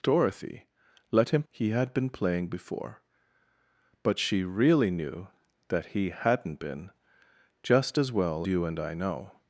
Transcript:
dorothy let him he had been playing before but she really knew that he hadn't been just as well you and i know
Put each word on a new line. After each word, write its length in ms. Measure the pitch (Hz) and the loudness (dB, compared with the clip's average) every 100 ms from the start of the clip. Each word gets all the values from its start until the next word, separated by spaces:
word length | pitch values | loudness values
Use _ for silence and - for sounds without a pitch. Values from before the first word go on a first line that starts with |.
dorothy 640 | - 160 117 - - - _ _ _ _ _ | 2 4 2 0 -12 -14 _ _ _ _ _
let 180 | 110 117 | 2 4
him 140 | 151 151 | 0 -2
he 200 | - 110 | -2 0
had 240 | 113 127 | 0 0
been 160 | 127 131 | -2 -2
playing 380 | - 92 87 87 | -2 0 0 -4
before 540 | 87 - - - - _ _ _ _ _ _ _ _ _ _ | -8 -8 -10 -10 -14 _ _ _ _ _ _ _ _ _ _
but 160 | 110 98 | 0 0
she 260 | - 98 | 0 0
really 460 | 92 95 139 160 104 | 0 2 4 4 2
knew 380 | 87 73 87 92 _ _ _ _ | 0 -4 -8 -14 _ _ _ _
that 180 | 87 - | -4 -2
he 240 | 101 95 | -2 -2
hadn't 500 | - 120 123 85 73 | 0 0 0 -4 -8
been 300 | 76 69 95 _ _ _ _ _ _ _ | -8 -10 -12 _ _ _ _ _ _ _
just 360 | - 127 135 - | 2 2 2 -2
as 140 | 135 | 0
well 360 | 110 87 80 90 | 0 0 -2 0
you 180 | 90 | 0
and 160 | 85 80 | 0 -4
i 140 | 78 | -6
know 380 | 82 95 69 - _ | -4 -4 -6 -10 _